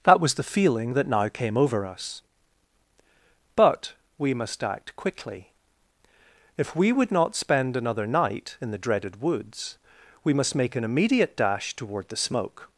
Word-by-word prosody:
That 185 0 +10
was 155 -6 +3
the - - -4
feeling 125 - +1
that 140 0 +2
now 105 -1 +2
came 115 0 -3
over 120 -8 +3
us. 95 -1 -9 1.3
But - - +5 0.2
we 140 -2 0
must 115 -3 -5
act - - -5
quickly. - - -7 1.1
If - - -3
we 195 +8 +4
would 260 -2 +2
not 170 -3 +2
spend 130 -3 +1
another 115 -3 -2
night 120 - -1
in 120 - -6
the 105 - -5
dreaded 100 0 -3
woods 335 - -4 0.5
we 150 - +4
must 135 0 +1
make 125 -3 0
an 120 -3 -2
immediate 195 - +2
dash 100 0 0
toward 100 -5 -8
the - - -10
smoke. - - -3
130 Hz, 160 wpm, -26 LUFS, 110-155 Hz, 1.3 s, That